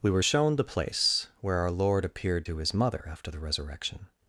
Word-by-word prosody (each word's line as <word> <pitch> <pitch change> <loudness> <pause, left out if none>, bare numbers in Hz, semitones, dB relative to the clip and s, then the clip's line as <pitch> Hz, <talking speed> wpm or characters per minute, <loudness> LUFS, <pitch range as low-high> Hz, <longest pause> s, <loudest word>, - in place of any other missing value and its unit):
We 105 - +4
were 95 -1 +3
shown 150 +8 +4
the 140 - +2
place - - +2
where 95 -2 -1
our 90 0 0
Lord 95 +1 +2
appeared 90 -3 -3
to 80 -1 -7
His 80 +4 -1
mother 115 -5 0
after 80 -1 -11
the 75 - -11
Resurrection. 75 -2 -5
90 Hz, 210 wpm, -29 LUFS, 80-100 Hz, -, We